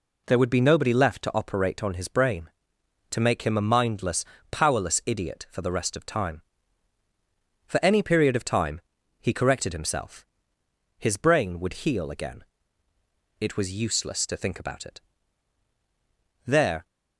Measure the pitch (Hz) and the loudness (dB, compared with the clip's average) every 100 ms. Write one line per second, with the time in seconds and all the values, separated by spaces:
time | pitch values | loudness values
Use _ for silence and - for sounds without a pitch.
0 | _ _ - 123 127 127 131 160 131 120 | _ _ 0 2 4 4 6 4 4 4
1 | 131 - - 110 - 98 95 - 104 90 | 2 2 -4 -4 -2 0 0 0 -4 -4
2 | 92 - 131 90 80 _ _ _ _ _ | -2 0 0 -2 -10 _ _ _ _ _
3 | _ - 117 120 - 107 104 120 120 104 | _ 0 2 2 0 0 2 2 2 -2
4 | 90 85 - - _ - 156 120 87 - | -4 -4 -8 -20 _ 2 2 4 0 -2
5 | - 101 80 - - - 90 90 - - | -2 -4 -6 -8 -10 -6 -4 -4 -4 -8
6 | - 113 92 80 _ _ _ _ _ _ | -8 -4 -4 -6 _ _ _ _ _ _
7 | _ _ _ _ _ _ _ - 180 214 | _ _ _ _ _ _ _ 0 4 2
8 | - 170 143 123 - 107 78 78 _ _ | 2 4 4 2 0 0 0 -4 _ _
9 | _ _ - - 127 131 - 80 78 - | _ _ -4 2 2 2 -2 -4 -4 -6
10 | - - _ _ _ _ _ _ _ _ | -8 -18 _ _ _ _ _ _ _ _
11 | 117 98 160 170 95 87 90 - - 113 | -2 0 2 2 0 -4 -6 -4 -2 -2
12 | 71 71 69 64 _ _ _ _ _ _ | -4 -8 -10 -10 _ _ _ _ _ _
13 | _ _ _ _ 107 - 95 98 113 - | _ _ _ _ -6 -4 -4 -4 -2 -2
14 | - - - 90 101 - - - - - | -4 -6 -6 -4 -4 -6 -10 -10 -16 -18
15 | _ _ _ _ _ _ _ _ _ _ | _ _ _ _ _ _ _ _ _ _
16 | _ _ _ _ - 147 120 80 - _ | _ _ _ _ 0 2 2 -2 -8 _
17 | _ | _